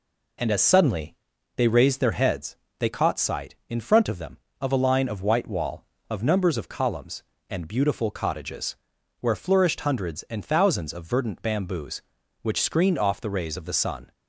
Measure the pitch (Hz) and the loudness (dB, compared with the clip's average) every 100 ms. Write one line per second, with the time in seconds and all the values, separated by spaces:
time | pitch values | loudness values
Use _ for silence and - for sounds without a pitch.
0 | _ _ _ - 117 101 - 185 165 87 | _ _ _ -6 -2 0 4 4 4 0
1 | 78 _ _ _ _ - 120 117 135 127 | -6 _ _ _ _ 0 4 6 4 4
2 | 123 90 127 71 - - _ _ 117 - | 0 2 0 0 -8 -16 _ _ -4 0
3 | 165 - - 78 71 - _ 120 - 220 | 0 0 -4 -4 -6 -18 _ -8 4 4
4 | 175 90 78 - _ _ 135 131 131 131 | 4 -4 -8 -12 _ _ -2 0 2 2
5 | 131 98 98 117 - 95 73 78 _ _ | 0 -2 0 0 0 -4 -4 -6 _ _
6 | _ 104 120 190 180 120 - - 127 80 | _ -2 2 2 2 0 -6 -2 -2 -2
7 | 71 - _ _ _ 95 82 113 143 - | -10 -16 _ _ _ -8 -4 0 0 0
8 | 110 - 95 76 71 78 - - _ _ | -4 0 -2 -2 -8 -8 -10 -12 _ _
9 | _ _ 120 110 - 190 180 - 151 127 | _ _ -2 -2 2 4 4 2 -2 0
10 | 90 80 - 104 - 156 196 113 76 87 | -2 -6 -6 -8 -2 2 2 0 -4 -8
11 | 82 127 120 85 113 107 92 90 67 - | -2 -2 -2 -4 -2 -2 -2 -4 -6 -12
12 | _ _ _ _ 110 104 - 160 190 160 | _ _ _ _ -2 -2 0 2 2 2
13 | 101 101 107 98 82 76 82 - 92 65 | 0 0 -4 -4 -4 -6 -4 -4 -4 -6
14 | 62 _ | -12 _